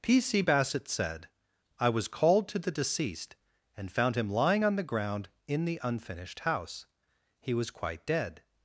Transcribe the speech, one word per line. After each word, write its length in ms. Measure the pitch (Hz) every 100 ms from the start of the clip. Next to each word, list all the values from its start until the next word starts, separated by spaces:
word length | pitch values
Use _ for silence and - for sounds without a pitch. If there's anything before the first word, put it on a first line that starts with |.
P 180 | - 254
C. 220 | - 202
Bassett 480 | 175 143 135 139 -
said 400 | - 87 80 - _ _ _ _ _
I 120 | 120
was 180 | 113 -
called 400 | - 156 196 214
to 100 | 190
the 140 | 175
deceased, 640 | 151 135 - 135 82 - - _ _ _ -
and 140 | 98
found 240 | - 123
him 160 | 117 104
lying 340 | 104 147 208
on 140 | 208 202
the 80 |
ground 460 | 160 113 104 104 101 _ -
in 160 | 147
the 160 | 170 165
unfinished 580 | 120 117 - 87 90 -
house. 460 | 165 135 82 - - _ _ _ _ _
He 140 | -
was 160 | 117 113
quite 340 | - 82 85
dead. 380 | - 160 101 80 _ _